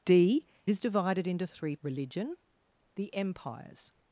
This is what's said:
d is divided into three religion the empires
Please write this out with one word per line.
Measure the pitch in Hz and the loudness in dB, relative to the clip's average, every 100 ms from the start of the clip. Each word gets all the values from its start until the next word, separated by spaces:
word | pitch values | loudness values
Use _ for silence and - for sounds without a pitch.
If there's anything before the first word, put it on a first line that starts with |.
d | - 180 180 285 - _ - | 8 8 8 4 -2 _ -4
is | 208 | -2
divided | 240 202 180 190 180 | 0 0 0 -2 -2
into | 180 180 | -4 -6
three | - 156 143 | -6 -6 -6
religion | 143 135 131 175 247 349 _ _ _ _ _ | -6 -6 -6 -6 -6 -10 _ _ _ _ _
the | - 202 | -10 -8
empires | 196 196 180 - 113 - - - _ _ | -4 -6 -6 -10 -12 -16 -18 -20 _ _